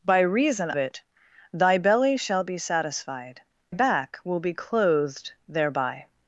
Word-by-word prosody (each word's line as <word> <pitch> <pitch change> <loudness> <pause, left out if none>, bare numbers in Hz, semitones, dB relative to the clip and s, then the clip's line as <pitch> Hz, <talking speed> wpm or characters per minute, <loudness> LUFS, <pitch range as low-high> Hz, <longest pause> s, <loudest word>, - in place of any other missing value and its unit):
By 185 0 +5
reason 195 - +1
it 135 -2 -3 0.5
thy 185 +2 +5
belly 235 +9 +4
shall 190 -7 -1
be 180 -1 -7
satisfied; 135 -7 -5 0.3
back 250 +8 0
will 180 -1 -3
be 180 0 -3
clothed 160 -8 -1
thereby. 150 -6 -2
180 Hz, 125 wpm, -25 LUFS, 150-195 Hz, 0.5 s, By